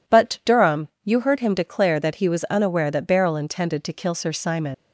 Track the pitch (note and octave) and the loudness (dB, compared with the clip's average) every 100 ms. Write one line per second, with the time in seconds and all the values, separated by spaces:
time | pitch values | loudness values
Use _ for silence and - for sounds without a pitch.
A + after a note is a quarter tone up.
0 | _ A3+ A3 - - A#3+ F3+ D3+ D3+ _ | _ 4 4 -4 2 4 4 2 -6 _
1 | G3+ A#3 C4+ C#4 A3+ F#3 E3+ - F#3+ D#3 | -2 0 0 0 0 -2 -4 0 0 2
2 | D#3 - F#3 E3+ - G#3 G3+ E3+ D3 D3 | -2 -2 -2 -2 -2 -2 0 0 -2 -4
3 | - F#3 F3+ D#3 D3+ - E3+ D3+ - - | 0 2 2 -2 -6 -6 -4 -4 -8 -8
4 | F3+ E3+ E3 D#3 F3+ E3 D3 C3+ _ | -6 -4 -6 -6 -6 -4 -6 -10 _